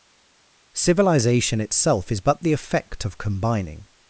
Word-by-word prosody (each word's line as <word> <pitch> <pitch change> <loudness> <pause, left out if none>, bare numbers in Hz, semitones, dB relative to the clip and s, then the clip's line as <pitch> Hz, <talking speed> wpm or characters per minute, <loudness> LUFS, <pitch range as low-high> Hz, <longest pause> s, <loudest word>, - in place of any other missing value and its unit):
Civilization 135 - +3
itself 105 - +1
is 110 - -2
but 140 - 0
the 165 -3 +1
effect 150 - -4
of 105 - -8
combining. 100 -4 -4
115 Hz, 115 wpm, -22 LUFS, 100-145 Hz, -, Civilization